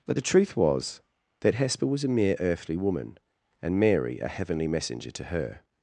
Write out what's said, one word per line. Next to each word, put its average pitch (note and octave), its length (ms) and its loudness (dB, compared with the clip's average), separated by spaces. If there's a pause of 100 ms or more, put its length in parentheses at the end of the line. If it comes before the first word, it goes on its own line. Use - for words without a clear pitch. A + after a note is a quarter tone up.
But C3 120 0
the C#3 60 0
truth - 360 4
was, D2 440 2 (400)
that G#2 140 2
Hesper C3 320 -2
was C#3 160 -2
a C3+ 60 -2
mere G#2+ 320 2
earthly F2 360 -2
woman, F2 400 -4 (460)
and F2+ 160 0
Mary D#2 400 2
a A#1+ 100 -6
heavenly D#2+ 380 -4
messenger B1 460 -6
to - 120 -12
her. D2 360 -6 (220)